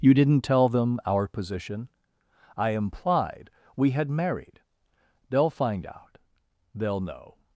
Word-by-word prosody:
"You 135 Hz, -1 st, +10 dB
didn't 140 Hz, 0 st, +6 dB
tell 130 Hz, 0 st, +5 dB
them 120 Hz, 0 st, +1 dB
our 100 Hz, +1 st, +1 dB
position?" 100 Hz, +4 st, -8 dB, 0.7 s
"I 110 Hz, +2 st, +1 dB
implied 105 Hz, -4 st, -1 dB, 0.3 s
we 135 Hz, +1 st, +4 dB
had 145 Hz, +2 st, -1 dB
married." 165 Hz, +4 st, -3 dB, 0.7 s
"They'll 145 Hz, +5 st, +3 dB
find 110 Hz, -, -3 dB
out. -, -, -18 dB, 0.6 s
They'll 105 Hz, -2 st, -2 dB
know." 95 Hz, -1 st, -10 dB
120 Hz, 125 wpm, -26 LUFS, 100-140 Hz, 0.7 s, You